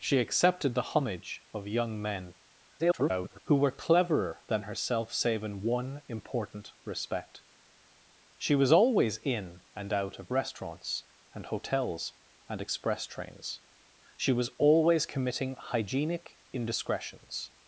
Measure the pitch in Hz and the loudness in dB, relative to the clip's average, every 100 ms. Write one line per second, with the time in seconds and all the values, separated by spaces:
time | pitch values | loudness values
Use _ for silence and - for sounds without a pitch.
0 | - 135 117 - 180 180 135 123 - 151 | 4 2 2 4 4 4 0 0 0 0
1 | 127 92 - - _ 107 101 110 117 107 | 0 -4 -8 -14 _ -8 -2 0 0 -2
2 | 107 98 90 - _ _ _ _ 170 - | -2 -4 -6 -14 _ _ _ _ 0 2
3 | - 92 92 - - 143 139 - - 170 | 2 0 -2 -10 2 4 4 0 4 4
4 | 170 143 90 - - 107 104 101 - 117 | 6 2 0 -4 -4 -4 -2 -6 -2 -2
5 | 113 - 120 110 107 101 107 123 127 143 | -2 -2 0 0 -2 -2 0 0 -2 -8
6 | - 113 - 123 104 104 - - - 92 | -8 -8 -4 -4 -4 -8 -14 -14 -10 -8
7 | - 92 - - _ _ _ _ _ _ | -4 -4 -6 -20 _ _ _ _ _ _
8 | _ _ _ _ - 143 131 165 247 220 | _ _ _ _ 0 4 6 6 6 4
9 | 117 101 143 117 90 90 _ - 98 101 | 2 0 -2 -2 -4 -12 _ -10 -2 0
10 | 98 - 95 127 131 - 85 82 - - | -2 -6 -2 -2 -2 -8 -10 -10 -8 -8
11 | - _ _ 107 - 104 - 135 117 82 | -10 _ _ -12 -6 -6 -2 -2 0 -4
12 | - - _ _ - 104 98 - 113 107 | -8 -14 _ _ -10 -8 -6 -4 -2 -2
13 | - - - 90 - - _ _ _ _ | -6 -10 -10 -10 -12 -12 _ _ _ _
14 | - - - 123 120 - 147 160 160 165 | -20 -4 0 2 0 4 6 6 6 4
15 | - 135 127 - 131 131 - 117 104 131 | 0 -2 -2 -2 -6 -6 -4 -2 0 0
16 | 156 170 - - _ 123 113 110 - 104 | 0 -4 -8 -20 _ -4 -2 -4 -2 -4
17 | - - - - - _ | -4 -14 -12 -10 -10 _